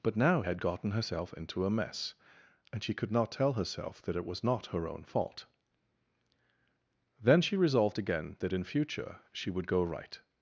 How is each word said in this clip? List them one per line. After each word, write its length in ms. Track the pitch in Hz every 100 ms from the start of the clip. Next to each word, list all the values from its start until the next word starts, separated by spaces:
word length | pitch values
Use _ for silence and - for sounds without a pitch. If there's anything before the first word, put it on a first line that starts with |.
But 120 | 113
now 280 | 107 143 175
had 180 | 90 87
gotten 320 | 92 87 107
herself 400 | 107 107 85 90
into 320 | - 80 -
a 60 | 95
mess, 440 | 110 - - - - - - - _ _
and 100 | 104
she 120 | -
could 160 | 104 107
not 200 | 117 113
tell 220 | - 135
herself 480 | 120 87 - 90 -
that 140 | - 87
it 80 |
was 180 | 87 90
not 240 | 117 123 -
her 200 | 87 80
own 160 | 80
fault. 420 | 80 117 - - - _ _ _ _ _ _ _ _ _ _ _ _ _ _ _ _ _
Then 200 | 110 165
she 160 | 165 196
resolved 420 | 170 131 107 -
again 380 | 95 82 80 80
that 140 | 92
in 120 | 92
future 540 | 90 143 147 - - 90 _
she 200 | - -
would 160 | 90 87
go 160 | 92
right. 360 | 85 78 - - _ _